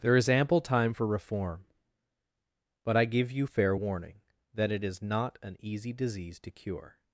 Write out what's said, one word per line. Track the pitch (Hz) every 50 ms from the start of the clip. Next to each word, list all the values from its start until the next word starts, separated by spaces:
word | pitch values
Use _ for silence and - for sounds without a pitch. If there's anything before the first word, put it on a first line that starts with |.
There | - 117 123
is | 127 117
ample | 135 127 135 143 143 175 170
time | - - 131 120 113 117 113
for | - 117
reform; | 107 104 101 - - 110 101 95 90 82 90 95 _ _ _ _ _ _ _ _ _ _ _ _ _ _ _ _ _ _ _ _ _ _ _ _
but | 113 110
I | 113 120
give | 117 113 123 123 123 131
you | 135 139
fair | 135 - - 101 95
warning | 98 95 104 104 95 87 82 80 - - _ _ _ _ _ _
that | _ 104 107 104
it | 107 101
is | 101 98 92 -
not | 107 101 107 110 120 127 _ -
an | - 101 92 -
easy | - 107 104 104 104 120
disease | 120 123 127 120 107 98 87 85 85 -
to | - -
cure. | - - - 101 90 78 76 71 _ _ _ _